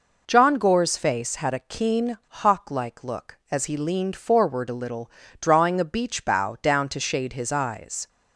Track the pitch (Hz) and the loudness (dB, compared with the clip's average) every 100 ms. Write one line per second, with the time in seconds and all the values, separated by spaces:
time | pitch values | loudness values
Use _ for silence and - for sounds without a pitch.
0 | _ _ - 240 269 277 196 180 170 - | _ _ 2 4 6 4 4 4 2 0
1 | 156 120 117 - 147 127 _ - 226 226 | -2 -2 -6 -4 -4 -4 _ -4 -2 0
2 | 240 233 _ - 208 190 - 139 120 - | -2 -6 _ 0 0 0 -2 -6 -6 -10
3 | 123 113 - _ _ 143 - 147 151 185 | -10 -10 -10 _ _ -4 -4 -4 -2 -2
4 | 190 185 - 233 185 127 123 123 123 117 | -4 -6 2 4 4 -2 -6 -6 -8 -8
5 | 117 - - - - 156 170 180 160 226 | -12 -18 -20 -6 4 6 6 2 0 -2
6 | 240 - - 95 98 117 151 143 139 139 | -4 -6 0 0 0 -2 2 2 0 -4
7 | - 143 127 127 120 143 127 107 - - | -4 -4 -4 -6 -4 -2 -4 -8 -12 -12
8 | - _ _ | -12 _ _